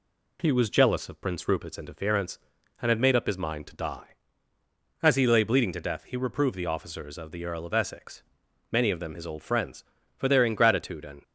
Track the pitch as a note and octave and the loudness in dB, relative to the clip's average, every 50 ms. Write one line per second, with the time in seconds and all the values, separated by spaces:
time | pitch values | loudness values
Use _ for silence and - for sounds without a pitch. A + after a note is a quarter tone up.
0 | _ _ _ _ _ _ _ - - D#3+ C3 B2 A#2+ A2 - - C3+ A#2 F2+ E2 | _ _ _ _ _ _ _ -2 0 2 4 4 2 2 4 4 6 6 4 0
1 | - - F2 _ - F#2+ F2+ E2+ - - G2 E2+ - E2 - - D#2 D2 D2+ - | -2 -8 -12 _ -4 -4 -4 -2 0 0 0 0 0 -8 -10 -10 -12 -12 -8 -4
2 | G2 G#2 G#2+ G2+ F#2 - - _ _ _ _ _ _ _ _ _ - A#2 A#2 A2 | -2 0 0 0 0 -2 -8 _ _ _ _ _ _ _ _ _ -2 0 0 2
3 | B2+ C3+ B2+ A#2+ - A2 G2 F#2 F2+ D#2 D#2 D2+ D2 - - - D#2+ D2+ C#2+ B1+ | 2 2 2 2 2 0 -2 -2 -2 -4 -4 -6 -10 -12 -8 -6 -6 -6 -6 -8
4 | - - _ _ _ _ _ _ _ _ _ _ _ _ _ _ _ _ _ _ | -14 -20 _ _ _ _ _ _ _ _ _ _ _ _ _ _ _ _ _ _
5 | - D#3+ C3 C3+ C3 A#2+ A#2 A2+ G#2+ F#2+ A#2 C3+ B2 F#2+ E2 F2+ D#2+ F2 E2 D#2 | 2 2 4 4 4 6 6 4 4 4 2 2 2 0 -4 -4 -4 -4 -4 -6
6 | - - - B2 B2+ A#2+ - - C#3+ C3 F#2+ F#2 F2 E2+ D#2+ D#2 - - - E2 | -6 -8 -6 -6 -6 -4 -2 0 0 0 0 -2 -2 -2 -4 -4 -6 -10 -10 -10
7 | D2+ D2 D2 E2+ E2 D#2 E2 F2 E2+ F2 E2+ E2 E2 E2+ G#2 A2+ G#2 - - - | -10 -10 -10 -10 -10 -10 -8 -8 -6 -6 -6 -6 -6 -2 -2 -2 -2 -2 -8 -14
8 | _ - - - _ _ _ _ _ _ _ _ _ _ - A#2+ B2 G#2+ F#2 E2 | _ -20 -20 -20 _ _ _ _ _ _ _ _ _ _ -2 0 2 2 0 -2
9 | E2 D#2 D2+ E2+ E2 E2 D#2 D#2 - - A#2+ A#2 - C2+ B1+ - _ _ _ _ | -4 -8 -8 -8 -8 -8 -10 -10 -4 -2 -2 -2 -2 -4 -10 -18 _ _ _ _
10 | _ _ _ _ - C3 C#3 C3+ B2 A2+ A2 G2+ A#2 A2+ G#2 F2 - - F2 D#2 | _ _ _ _ 0 2 4 4 4 4 4 6 6 6 6 4 -2 -6 -10 -10
11 | D2+ D2+ C#2+ D2 _ _ | -10 -12 -14 -16 _ _